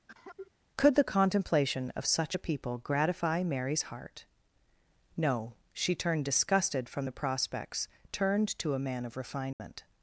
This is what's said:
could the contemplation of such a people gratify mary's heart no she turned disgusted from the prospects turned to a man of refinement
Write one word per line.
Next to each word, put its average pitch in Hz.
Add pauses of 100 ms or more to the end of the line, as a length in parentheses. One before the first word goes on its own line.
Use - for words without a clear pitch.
(760)
could 277
the 277
contemplation 175
of -
such -
a 180
people 127
gratify 160
mary's 139
heart - (960)
no 123 (200)
she -
turned 160
disgusted 139
from 139
the 135
prospects - (240)
turned 202
to 147
a 131
man 127
of 117
refinement 131 (200)